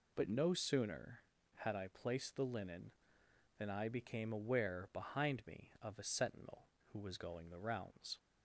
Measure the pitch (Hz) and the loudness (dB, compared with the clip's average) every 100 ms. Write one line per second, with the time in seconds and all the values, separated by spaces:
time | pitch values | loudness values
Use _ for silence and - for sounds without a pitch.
0 | _ - 92 113 170 180 - 139 107 71 | _ 0 2 6 4 4 4 4 4 -2
1 | - - - _ _ - 110 101 95 - | -8 -14 -18 _ _ -4 0 0 -4 -4
2 | 120 131 - - 131 120 95 87 107 - | 0 0 0 0 0 0 -2 -6 -8 -14
3 | _ - - - _ - 104 101 113 120 | _ -20 -20 -20 _ -6 -2 0 0 0
4 | - 117 113 110 107 127 101 90 98 - | -2 -2 0 -2 4 4 4 0 -4 -6
5 | - 139 147 127 - - - - 113 - | -4 2 2 2 -4 -12 -14 -8 -8 -6
6 | - - 120 - - - - _ - 107 | -4 2 2 2 -12 -12 -16 _ -10 -6
7 | 101 90 90 85 82 85 107 110 92 - | -6 -4 -4 -6 -8 -4 -2 -2 -4 -10
8 | - - _ _ | -10 -12 _ _